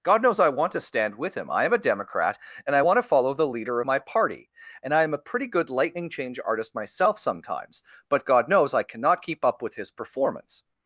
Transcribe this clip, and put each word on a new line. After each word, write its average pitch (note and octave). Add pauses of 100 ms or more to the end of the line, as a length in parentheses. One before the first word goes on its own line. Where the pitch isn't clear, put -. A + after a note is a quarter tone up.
God G#3+
knows A#3+
I E3+
want C#3+
to E3+
stand G#2+
with D3
him. D#2+
I G2
am F3+
a A#3+
Democrat, G2+ (260)
and C#3+
I C#3
want F3
to A#3+
follow C3+
the D3+
leader A#2+
my C3+
party, E3+ (340)
and C#3+
I D#3+
am D#3
a C#3+
pretty B3
good F3
lightning E3
change B2+
artist A2
myself G#2+
sometimes; - (260)
but C3+
God B2
knows D#3+
I A2+
cannot D3
keep -
up B2
with A#2
his G2+
performance. - (220)